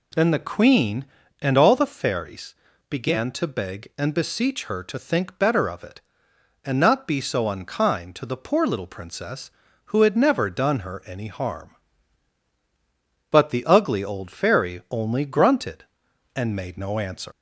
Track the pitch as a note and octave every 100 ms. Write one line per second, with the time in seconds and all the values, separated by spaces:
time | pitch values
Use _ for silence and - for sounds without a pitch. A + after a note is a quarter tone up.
0 | _ - E3 D#3 - - A#3 B3 A2 A2+
1 | C#3 _ _ _ C#3+ C3+ D#3 B3+ C#4+ -
2 | B2 F#2 D#2 - - _ _ _ _ C#3
3 | A#2 D#3+ A#2 - D#3+ B2+ F#2+ G2 - -
4 | D3 D3+ D3+ - B3+ C4 - F#2 F#2 C3
5 | - E3+ F#3 _ G3+ A#3 G2+ F2 - -
6 | _ _ _ _ _ _ - C3 F3+ C4
7 | - C#3+ - C3 A2 G2 F2+ - A3 G2+
8 | F2 - A#2 B2+ - D#4 D4 A2+ F2+ -
9 | E2+ - F2 C3 - _ _ _ _ G#3+
10 | G#3+ G3+ C#4+ A#3+ G2+ F2+ C#3 C#3 F#2 F#2
11 | - F#2 G#2+ - B2+ D#2+ F2 _ _ _
12 | _ _ _ _ _ _ _ _ _ _
13 | _ _ _ D3+ C#3+ B2 C#3+ G3 G3 G#2
14 | G2 G2 F#2 - G#3 F#3+ F2+ F2+ _ A#2
15 | A2 B2 C#3+ C3+ G3+ C#4 - D#2+ - _
16 | _ _ _ - A#2 G2+ F2+ F2 G2 G#2+
17 | G2 F2+ - -